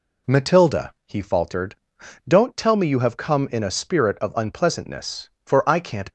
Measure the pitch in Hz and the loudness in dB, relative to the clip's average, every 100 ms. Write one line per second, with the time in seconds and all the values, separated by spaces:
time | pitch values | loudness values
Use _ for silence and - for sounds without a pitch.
0 | _ _ - 135 135 180 170 92 - _ | _ _ 0 0 4 4 6 2 -6 _
1 | _ 104 95 92 85 90 95 - _ _ | _ -8 -2 -2 -2 -6 -8 -12 _ _
2 | - - - 180 247 - 226 214 165 131 | -20 -20 2 4 4 -2 0 2 2 2
3 | 123 - - 143 139 117 101 - - 170 | 0 -2 -2 -2 -2 -4 -4 -6 -2 0
4 | 107 - 101 - 107 - 175 - 82 67 | 0 0 -4 -4 -6 -2 -2 -2 -10 -12
5 | - - - _ - 139 - 170 - 107 | -12 -14 -18 _ 0 2 2 0 -2 -10
6 | 98 | -8